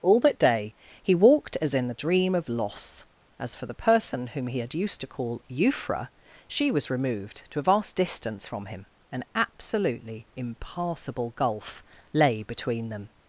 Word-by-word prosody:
All 200 +6 +7
that 290 - +4
day 110 -2 +3 0.3
he 185 - +4
walked 240 - +6
as 150 -3 0
in 125 -2 0
a - - -7
dream 185 +7 +2
of 170 -6 -1
loss. 115 -3 -2 0.4
As - - -3
for - - -9
the - - -9
person 225 - +3
whom 130 -1 -6
he 125 +1 -4
had 120 +4 -6
used 200 +5 -2
to 135 - -4
call 120 -3 -6
Euphra, 180 - 0 0.4
she 290 -2 +1
was 145 - 0
removed 125 -6 -3
to 150 - -3
a 145 - -6
vast 200 +2 +4
distance 115 - +1
from 100 0 -8
him. 95 +1 -12 0.2
An 125 -2 -6
absolutely 120 - -1
impassable 125 0 -5
gulf 105 -3 -3 0.3
lay 140 -8 +4
between 115 0 -4
them. 105 -1 -10
130 Hz, 170 wpm, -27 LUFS, 115-180 Hz, 0.4 s, All